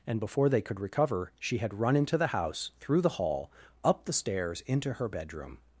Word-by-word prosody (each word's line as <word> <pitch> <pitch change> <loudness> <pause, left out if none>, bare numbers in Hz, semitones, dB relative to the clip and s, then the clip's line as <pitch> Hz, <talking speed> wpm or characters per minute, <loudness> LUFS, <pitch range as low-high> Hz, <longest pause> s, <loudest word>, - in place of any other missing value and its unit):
And 115 -1 -2
before 140 +6 +2
they 125 - +4
could 95 - -7
recover 100 -4 0
she 120 - -1
had 110 -3 -4
run 120 +4 +4
into 145 +3 +3
the 165 0 +3
house, - - -2
through 155 - +3
the 175 - +5
hall, - - -3 0.3
up - - +3
the - - -3
stairs 90 -3 -1
into 135 +1 0
her 120 0 -3
bedroom. 80 - -9
115 Hz, 205 wpm, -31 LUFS, 90-140 Hz, 0.3 s, the